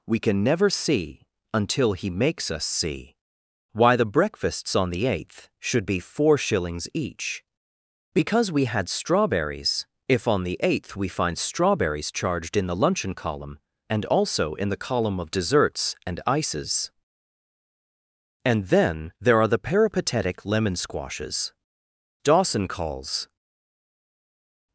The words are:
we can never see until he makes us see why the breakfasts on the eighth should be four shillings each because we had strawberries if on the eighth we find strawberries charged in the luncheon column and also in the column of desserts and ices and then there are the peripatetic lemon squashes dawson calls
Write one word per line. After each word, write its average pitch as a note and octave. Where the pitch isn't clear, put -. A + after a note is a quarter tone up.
we A2
can G2+
never E3+
see F#2
until G#2+
he G2
makes A#2
us D#2
see C#2
why A#2+
the A#2
breakfasts -
on F#2
the F2+
eighth -
should -
be F#2
four D3
shillings F2
each -
because G3+
we C#3+
had G#2
strawberries F2+
if B2
on G2+
the F2+
eighth -
we F#2+
find F2
strawberries G#2
charged E2+
in F#2+
the F2+
luncheon G2+
column C#2+
and G#2+
also B2
in G2+
the -
column A2
of E2
desserts G2
and F2
ices C#3+
and A2
then F2
there A2+
are A2
the A2
peripatetic E3
lemon G#2
squashes -
dawson C#3
calls C#2